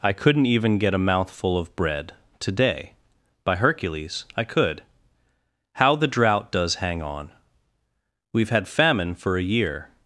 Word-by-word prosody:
I 100 -1 +3
couldn't 145 +6 +4
even 115 -3 +2
get 100 -1 +2
a - - +2
mouthful 95 -1 0
of 85 -1 -6
bread 75 -5 -3 0.3
today, 125 +6 -1 0.5
by - - 0
Hercules, 80 +2 -1
I - - -1
could. - - 0 0.9
How 135 +3 +5
the 155 0 +1
drought 115 -6 +2
does 90 -2 +1
hang 85 -3 -4
on! 75 -1 -9 1.0
We've 110 -1 0
had 110 -5 +1
famine 105 - +3
for 90 +1 -2
a 90 - -1
year. 105 +4 -2
95 Hz, 150 wpm, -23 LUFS, 90-115 Hz, 1.0 s, How